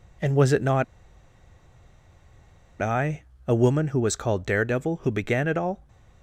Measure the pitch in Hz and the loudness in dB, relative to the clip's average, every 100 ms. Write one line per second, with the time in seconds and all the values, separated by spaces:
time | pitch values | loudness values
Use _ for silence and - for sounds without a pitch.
0 | - - 143 139 135 143 127 135 131 - | -20 -4 0 4 4 2 2 0 -2 -8
1 | - - - - - - - - - - | -20 -20 -20 -20 -20 -20 -20 -20 -20 -20
2 | - - - - - - - - 107 117 | -20 -20 -20 -20 -20 -20 -20 -6 -2 -2
3 | 147 151 - - - 117 123 143 160 131 | -2 -6 -14 -12 -2 4 4 4 0 0
4 | 113 - 123 101 90 101 113 123 160 165 | -2 -2 -2 -2 0 0 0 -2 -4 -4
5 | 131 107 101 120 156 160 175 196 - - | -2 -2 -2 -2 0 -2 -4 -6 -14 -20
6 | - - | -20 -20